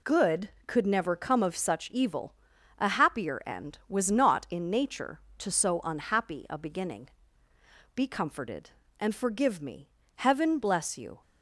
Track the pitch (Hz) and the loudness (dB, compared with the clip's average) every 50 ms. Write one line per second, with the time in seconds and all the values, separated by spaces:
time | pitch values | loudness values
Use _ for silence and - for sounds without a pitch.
0 | _ - 294 359 262 175 160 170 202 - - - _ - - 254 196 196 196 196 | _ 2 4 4 6 4 2 0 -4 -10 -14 -20 _ 0 0 2 2 4 2 2
1 | 170 180 175 175 - - 262 240 202 180 170 - - - 165 160 - - - 247 | 2 0 -2 -2 2 2 2 4 4 0 0 -2 0 0 0 0 -2 -6 -2 0
2 | 262 214 160 139 - - _ _ _ _ _ _ _ _ - - - 196 185 214 | 0 0 -2 -6 -8 -8 _ _ _ _ _ _ _ _ -6 -2 -2 -2 4 4
3 | 294 349 - 240 190 156 135 - - - 113 90 92 147 - - _ _ 190 196 | 4 4 4 0 -4 -2 -4 -4 -6 -8 -10 -8 -10 -12 -14 -16 _ _ -2 0
4 | 190 185 208 240 269 214 135 - - - 175 175 175 170 196 247 285 - - - | 2 4 4 6 6 6 6 4 0 -6 -6 -4 -2 0 0 0 0 -2 -4 -8
5 | 143 - 160 - - - - - - 202 175 - - 185 175 170 - 165 160 151 | -10 -10 -10 -16 -20 -20 -18 -10 -8 -2 0 0 2 2 0 0 -2 -4 -6 -6
6 | - - 214 226 233 - 160 139 - - 151 151 156 156 151 185 190 180 113 101 | -4 -2 -2 -2 -2 -4 -12 -12 -10 -10 -10 -8 -8 -8 -6 -6 -6 -6 -8 -10
7 | 127 - _ _ _ _ _ _ _ _ _ _ _ - - - - _ _ - | -16 -20 _ _ _ _ _ _ _ _ _ _ _ -20 -20 -20 -20 _ _ -2
8 | 175 - - - 180 147 - - 131 117 101 76 - - _ _ _ _ _ _ | -2 -2 -2 -4 -4 -4 -4 -8 -8 -8 -8 -12 -12 -16 _ _ _ _ _ _
9 | - 214 214 - 247 240 214 202 285 262 202 165 147 131 - - 143 _ _ _ | -2 -2 -2 0 -2 -2 0 2 2 2 2 -2 -10 -10 -12 -14 -20 _ _ _
10 | _ _ _ - - 254 277 269 320 320 320 294 214 208 185 170 156 - - - | _ _ _ 0 2 2 4 4 2 2 2 2 2 2 2 2 0 -4 -8 -8
11 | 113 65 - - _ _ _ _ | -10 -12 -14 -16 _ _ _ _